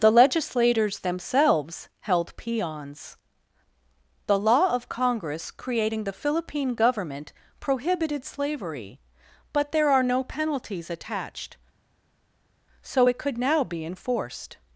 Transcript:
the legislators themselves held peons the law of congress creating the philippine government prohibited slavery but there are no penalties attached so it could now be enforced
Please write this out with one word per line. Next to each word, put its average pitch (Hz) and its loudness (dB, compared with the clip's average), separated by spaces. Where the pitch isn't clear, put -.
the 214 8
legislators 240 4
themselves 180 0
held 175 -2
peons 156 -6
the 202 2
law 247 4
of 240 -4
congress 196 -4
creating 220 -4
the 196 -6
philippine 294 -2
government 185 -2
prohibited 294 -2
slavery 165 -8
but 294 0
there 302 4
are 262 4
no 254 0
penalties 262 -4
attached - -8
so 254 2
it 247 2
could 262 -4
now 269 2
be 165 -4
enforced 180 -6